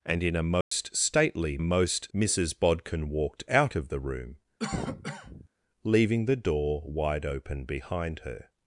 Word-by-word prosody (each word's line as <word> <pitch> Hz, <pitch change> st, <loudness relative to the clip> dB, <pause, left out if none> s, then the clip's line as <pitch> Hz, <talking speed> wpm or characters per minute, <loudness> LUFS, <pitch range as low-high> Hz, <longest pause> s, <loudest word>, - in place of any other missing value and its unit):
And 85 Hz, +2 st, 0 dB
in 85 Hz, -1 st, +1 dB
a 80 Hz, -, 0 dB
most 90 Hz, +2 st, -1 dB
stately 85 Hz, -, +3 dB
most 90 Hz, +1 st, +1 dB
Missus 95 Hz, -5 st, +2 dB
Bodkin 80 Hz, -2 st, 0 dB
walked 75 Hz, 0 st, -3 dB
out 140 Hz, 0 st, +5 dB
of 75 Hz, -6 st, -3 dB
the -, -, -4 dB
room, 65 Hz, -3 st, -8 dB, 1.5 s
leaving 110 Hz, +1 st, +4 dB
the 135 Hz, +3 st, +3 dB
door 75 Hz, -, -1 dB
wide 75 Hz, -1 st, -2 dB
open 70 Hz, 0 st, -6 dB
behind 85 Hz, +4 st, -5 dB
her. -, -, -12 dB
80 Hz, 140 wpm, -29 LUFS, 75-95 Hz, 1.5 s, out